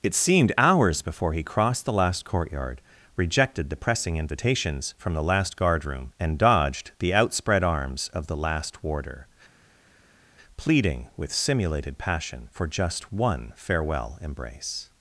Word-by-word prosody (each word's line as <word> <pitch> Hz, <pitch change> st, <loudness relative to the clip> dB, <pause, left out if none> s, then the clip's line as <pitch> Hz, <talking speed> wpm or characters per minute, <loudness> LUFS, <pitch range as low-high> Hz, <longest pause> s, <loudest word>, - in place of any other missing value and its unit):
It -, -, 0 dB
seemed 180 Hz, 0 st, +6 dB
hours 90 Hz, -, +6 dB
before 80 Hz, 0 st, -3 dB
he 80 Hz, 0 st, -3 dB
crossed 120 Hz, +7 st, +1 dB
the -, -, -1 dB
last 90 Hz, -3 st, +1 dB
courtyard, 70 Hz, -8 st, -5 dB, 0.3 s
rejected 130 Hz, +10 st, +1 dB
the -, -, -6 dB
pressing 115 Hz, -8 st, -1 dB
invitations 80 Hz, -, -2 dB
from 90 Hz, -, -5 dB
the 80 Hz, -, -2 dB
last 95 Hz, +3 st, +1 dB
guardroom, 75 Hz, -8 st, -1 dB
and 80 Hz, -2 st, -2 dB
dodged 70 Hz, -2 st, +4 dB
the 90 Hz, +1 st, 0 dB
outspread 105 Hz, -2 st, +3 dB
arms 70 Hz, -5 st, -1 dB
of 75 Hz, -, -6 dB
the 80 Hz, -, -6 dB
last 80 Hz, +1 st, -4 dB
warder, 75 Hz, -2 st, -7 dB, 1.3 s
pleading 95 Hz, -, +2 dB
with -, -, -8 dB
simulated 80 Hz, -, 0 dB
passion -, -, -5 dB
for 90 Hz, -, -4 dB
just 85 Hz, +1 st, -3 dB
one 100 Hz, -, -2 dB
farewell 75 Hz, -5 st, -3 dB
embrace. 60 Hz, -4 st, -8 dB
80 Hz, 140 wpm, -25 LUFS, 75-95 Hz, 1.3 s, seemed